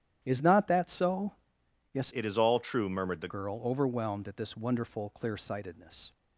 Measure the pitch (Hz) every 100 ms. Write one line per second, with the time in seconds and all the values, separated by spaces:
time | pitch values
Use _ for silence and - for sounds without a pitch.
0 | _ _ 131 127 160 202 - 180 175 -
1 | 180 185 202 _ _ _ _ _ _ 135
2 | 123 131 107 101 113 120 - 123 101 92
3 | 92 87 90 101 98 110 120 127 135 120
4 | 110 101 101 - 110 - 117 120 117 113
5 | 104 - 117 101 - 101 98 82 87 -
6 | - _ _